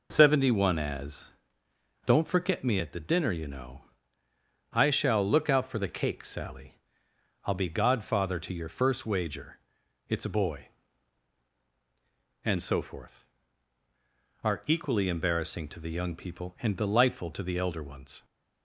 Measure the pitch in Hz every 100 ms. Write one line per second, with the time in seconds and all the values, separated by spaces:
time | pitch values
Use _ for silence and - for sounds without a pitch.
0 | _ - 147 147 135 107 98 80 73 69
1 | 71 - - _ _ _ _ _ _ _
2 | - 131 160 180 185 175 131 98 85 85
3 | 76 175 139 87 76 69 64 69 - _
4 | _ _ _ _ _ _ _ 113 143 135
5 | 135 110 98 143 147 135 123 110 98 -
6 | 131 - - - 80 - 69 _ _ _
7 | _ _ _ _ - 92 90 80 113 127
8 | - 107 95 87 - 87 80 - 131 127
9 | 110 95 82 71 - - _ _ _ _
10 | _ 107 104 101 92 73 - _ _ _
11 | _ _ _ _ _ _ _ _ _ _
12 | _ _ _ _ 113 92 - 92 - 69
13 | 64 - _ _ _ _ _ _ _ _
14 | _ _ _ _ 113 101 - 160 - 110
15 | 95 85 87 85 80 87 76 80 82 82
16 | 90 82 92 - 90 - 113 95 101 107
17 | 127 - 85 - 90 87 90 85 71 69
18 | 65 - _ _ _ _